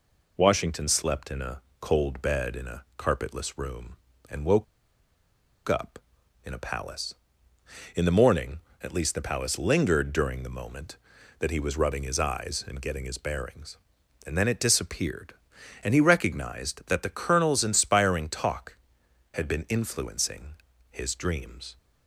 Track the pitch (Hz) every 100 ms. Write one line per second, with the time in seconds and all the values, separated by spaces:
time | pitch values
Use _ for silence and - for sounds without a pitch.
0 | _ _ _ - 95 101 85 76 76 -
1 | 80 71 - 71 64 65 _ _ - 78
2 | 71 64 73 71 62 62 62 62 _ -
3 | - - 65 65 - - 69 62 60 -
4 | _ _ - 71 76 107 - _ _ _
5 | _ _ _ _ _ _ - - - -
6 | _ _ _ _ - 64 - 58 50 -
7 | - - _ _ _ _ _ - - -
8 | 87 90 123 82 62 76 _ _ - 87
9 | 80 - - 67 64 - 92 165 120 76
10 | 69 76 69 64 62 62 58 65 80 -
11 | _ - - _ 80 82 73 73 73 69
12 | 65 73 71 60 - - - 67 71 67
13 | 65 - 76 73 64 - 69 - _ _
14 | _ _ - 80 107 - - - - -
15 | 82 - - - _ - - - 101 139
16 | 151 175 98 69 60 58 65 - - 90
17 | 95 - - 175 160 135 110 104 - 104
18 | 101 87 78 - 104 - - - _ _
19 | _ _ _ - 76 78 - 113 110 -
20 | 62 52 - 50 69 76 _ _ _ -
21 | 64 - 90 80 57 60 - - _ _